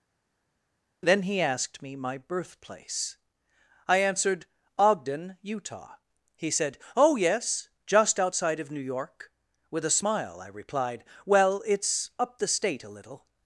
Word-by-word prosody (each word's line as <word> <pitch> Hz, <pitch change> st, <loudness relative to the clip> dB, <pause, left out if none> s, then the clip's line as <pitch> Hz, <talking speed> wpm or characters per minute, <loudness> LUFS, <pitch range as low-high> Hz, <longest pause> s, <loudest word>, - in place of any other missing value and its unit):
Then 185 Hz, +3 st, +5 dB
he 195 Hz, -1 st, 0 dB
asked 130 Hz, -3 st, -1 dB
me 135 Hz, 0 st, -12 dB
my 130 Hz, -1 st, -6 dB
birthplace. 185 Hz, -, -7 dB, 0.7 s
I 185 Hz, -, +5 dB
answered, 195 Hz, -2 st, +1 dB, 0.3 s
"Ogden, 185 Hz, -3 st, +2 dB
Utah." 210 Hz, +1 st, -10 dB, 0.4 s
He 160 Hz, -3 st, -5 dB
said, 145 Hz, -1 st, 0 dB, 0.2 s
"Oh 295 Hz, +4 st, +7 dB
yes, 210 Hz, +3 st, 0 dB, 0.2 s
just 215 Hz, +1 st, +5 dB
outside 185 Hz, -4 st, 0 dB
of 160 Hz, -2 st, -8 dB
New 150 Hz, -1 st, -8 dB
York?" 130 Hz, 0 st, -8 dB, 0.4 s
With 160 Hz, +1 st, -4 dB
a 160 Hz, +1 st, +5 dB
smile, 205 Hz, -, -1 dB
I 95 Hz, -, -14 dB
replied, 120 Hz, +4 st, -6 dB, 0.2 s
"Well, 195 Hz, 0 st, +5 dB
it's 200 Hz, -1 st, +1 dB
up 245 Hz, 0 st, -3 dB
the 205 Hz, -, -1 dB
State 130 Hz, -, 0 dB
a 105 Hz, -, -15 dB
little." 100 Hz, -1 st, -18 dB
180 Hz, 140 wpm, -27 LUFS, 135-200 Hz, 0.7 s, Oh